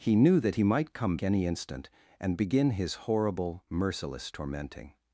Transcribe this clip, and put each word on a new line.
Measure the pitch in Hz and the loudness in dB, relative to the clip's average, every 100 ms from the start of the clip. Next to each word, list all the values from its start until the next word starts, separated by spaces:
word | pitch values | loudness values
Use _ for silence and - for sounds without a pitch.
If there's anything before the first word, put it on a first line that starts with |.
He | - | 4
knew | 107 147 185 | 6 6 6
that | 107 | 2
he | 110 | 2
might | 101 120 156 | 2 2 -2
come | - 110 85 | -4 -2 0
any | 95 101 87 | 0 0 0
instant | 82 - 65 65 _ _ _ | -2 -6 -12 -14 _ _ _
and | 92 87 | -4 -2
begin | 98 131 143 | 0 2 2
his | 98 87 - - | 0 -4 -4 -2
horrible, | 110 107 92 87 87 _ | 0 0 -2 -6 -6 _
merciless | 85 95 90 76 65 - | -2 -2 -2 -8 -10 -12
tormenting. | - 71 73 71 - 71 _ _ | -10 -8 -6 -8 -12 -18 _ _